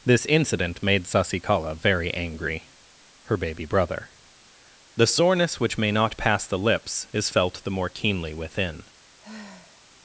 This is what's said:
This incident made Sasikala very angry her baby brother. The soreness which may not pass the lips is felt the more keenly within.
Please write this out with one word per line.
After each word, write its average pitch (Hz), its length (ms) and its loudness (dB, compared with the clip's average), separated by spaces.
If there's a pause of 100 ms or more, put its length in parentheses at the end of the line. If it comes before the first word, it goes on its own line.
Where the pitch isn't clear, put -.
This 123 220 4
incident 92 560 0
made 98 240 2
Sasikala 87 680 0
very 87 380 0
angry 80 560 -8 (540)
her 107 140 -2
baby 82 280 -6
brother. - 440 0 (880)
The 117 100 8
soreness 175 520 2
which 113 180 0
may 107 140 2
not 110 260 2
pass 104 280 2
the 98 120 -4
lips 98 560 -2
is 110 160 -2
felt - 340 0
the 98 80 -6
more 92 160 -2
keenly 87 460 -4
within. 80 500 -6 (1200)